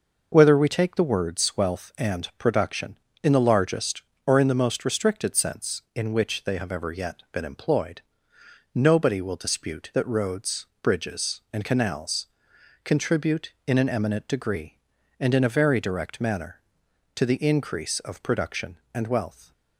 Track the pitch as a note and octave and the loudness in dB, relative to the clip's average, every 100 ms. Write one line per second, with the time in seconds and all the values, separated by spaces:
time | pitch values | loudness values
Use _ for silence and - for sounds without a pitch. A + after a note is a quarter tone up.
0 | _ _ _ E3 D3+ C#3+ D3 - F3+ - | _ _ _ 8 8 8 4 2 0 0
1 | D#3+ G2+ E2+ E2+ - - F#2+ F2 - - | 2 2 0 -2 -4 0 0 -2 -10 -6
2 | A2+ F2+ F2 _ B2 G#2+ F#2 - G#2 - | -4 -4 -8 _ 2 2 0 -4 -10 -14
3 | _ _ D#3 C#3 A#2+ G#2+ F#2 - - - | _ _ 2 4 6 4 2 -4 -6 -8
4 | _ _ - C3+ C3+ B2+ B2 - C3 - | _ _ 4 4 6 2 0 -2 -4 0
5 | A3 G#3 G2+ - - - - - _ - | -2 0 -2 -2 -2 -6 -10 -10 _ -6
6 | A2 A2 G#2+ - - F#2+ F2+ F2+ E2 E2+ | -2 0 0 -2 -4 -4 -4 -6 -6 -6
7 | F2+ - _ F#2 D#2 C#2 - C3+ E2 F2 | -8 -8 _ -6 -6 -8 0 0 -2 -14
8 | _ _ _ _ - - _ B2 C#3 E3 | _ _ _ _ -20 -20 _ 2 4 4
9 | D3 G2 F#2 F2+ - - - D#2 - C3 | 2 0 -4 -6 -6 -6 -6 -10 -4 -4
10 | B2 A2 G2 F#2 - - - _ - F2+ | 0 -2 -2 -4 -8 -8 -12 _ 0 0
11 | - E2 - - _ A2 G2+ B2+ G#2+ D2+ | -4 -8 -8 -8 _ -8 -2 0 0 -4
12 | D#2 - - _ _ _ - _ - D3+ | -8 -8 -8 _ _ _ -20 _ -2 -2
13 | - E3 D#3 D#3 - _ - C3 C3 A#2 | 0 -2 0 -4 -6 _ 0 2 2 0
14 | G#2+ G#2+ - C3 A#2 F#2+ D2+ _ _ _ | -2 -4 -4 -6 -4 -6 -8 _ _ _
15 | _ _ C3 C3 B2 D3 D3+ A#2+ G2+ F2+ | _ _ 0 2 2 2 2 2 0 -4
16 | E2+ - A#2 G2 D#2+ - _ _ _ _ | -6 -4 -4 -4 -6 -16 _ _ _ _
17 | _ - B2 C3 D3+ D3+ - - - - | _ -4 0 0 2 0 -2 -8 -6 -8
18 | - F#2 - A#2+ E2+ - F2 F2 _ A#2+ | -8 -10 -4 -2 -2 -8 -10 -14 _ -8
19 | A2 A#2+ E2+ - - _ _ | -2 -2 -2 -16 -20 _ _